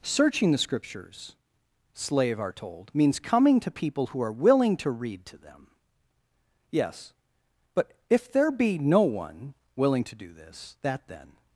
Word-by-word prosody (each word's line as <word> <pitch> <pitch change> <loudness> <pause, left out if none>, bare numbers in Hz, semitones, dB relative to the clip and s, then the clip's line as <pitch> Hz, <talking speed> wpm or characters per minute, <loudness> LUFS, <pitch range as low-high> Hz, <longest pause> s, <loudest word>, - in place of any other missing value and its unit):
Searching 275 - +2
the 145 - +3
Scriptures, - - -6 0.6
slave 125 -5 -1
are 95 -3 -6
told, 85 +2 -15
means 145 -1 +3
coming 255 +2 +5
to 190 -4 -7
people 140 -5 -4
who 130 +1 -7
are 110 -2 -3
willing 210 - +4
to 145 - -4
read 115 -7 -8
to - - -17
them. - - -25 1.0
Yes, - - -4 0.6
but - - -1 0.2
if 245 +1 +2
there 285 +4 +3
be 240 - 0
no 155 +7 +4
one 135 - -4 0.2
willing 135 -2 +1
to 110 - -14
do 95 -6 -18
this, 80 -6 -18
that - - -5
then? - - -18
140 Hz, 155 wpm, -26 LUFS, -, 1.0 s, coming